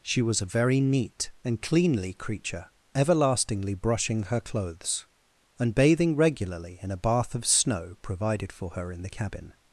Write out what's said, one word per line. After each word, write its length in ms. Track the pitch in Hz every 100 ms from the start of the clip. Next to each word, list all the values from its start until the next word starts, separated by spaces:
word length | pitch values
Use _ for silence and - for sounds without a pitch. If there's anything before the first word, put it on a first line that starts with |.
She 200 | - -
was 200 | 117 107
a 40 |
very 340 | 95 117 123 135
neat 520 | 135 135 110 - - -
and 180 | 127 117
cleanly 520 | - 160 175 117 92
creature, 580 | 92 - 107 - 85 - _ _
everlastingly 760 | 139 143 165 139 123 - 101 98
brushing 480 | 95 113 113 - 110
her 160 | 98 98
clothes, 680 | - 110 92 82 - - - _ _ _ _ -
and 160 | 120
bathing 400 | 110 143 160 170
regularly 640 | 147 160 131 92 87 85 90
in 100 | 98
a 60 | 92
bath 380 | 110 120 117
of 100 | 120
snow 520 | - - - 98 87 87
provided 500 | - 92 107 107 98
for 200 | - 90
her 200 | 92 90
in 120 | 87
the 60 | 92
cabin. 460 | - 101 - 80 _ _